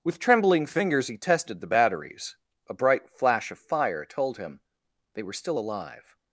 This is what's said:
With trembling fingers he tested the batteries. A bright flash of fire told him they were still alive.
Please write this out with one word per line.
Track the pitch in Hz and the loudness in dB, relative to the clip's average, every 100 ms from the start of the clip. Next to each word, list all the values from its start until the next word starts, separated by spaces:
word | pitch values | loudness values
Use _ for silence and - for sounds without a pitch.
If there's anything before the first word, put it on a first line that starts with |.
With | 170 - | -4 -2
trembling | - 240 196 170 | 4 4 6 4
fingers | 151 - 196 143 127 | 2 -2 0 0 -2
he | 110 | -6
tested | - 170 - 92 | 0 0 0 -10
the | 87 | 0
batteries. | 113 113 85 73 - - - _ _ - | 4 4 2 -10 -14 -16 -16 _ _ -16
A | |
bright | 101 131 135 - | 0 2 2 -2
flash | _ 131 117 - | _ 2 2 -2
of | - | -14
fire | _ 156 127 78 | _ -2 -2 -4
told | 76 - 135 113 | -8 -4 -4 -4
him | 85 69 _ _ _ _ _ | -12 -14 _ _ _ _ _
they | - | -12
were | 98 | -10
still | 101 - 147 | -8 -6 -4
alive. | 107 104 76 - _ _ _ | -4 -8 -10 -16 _ _ _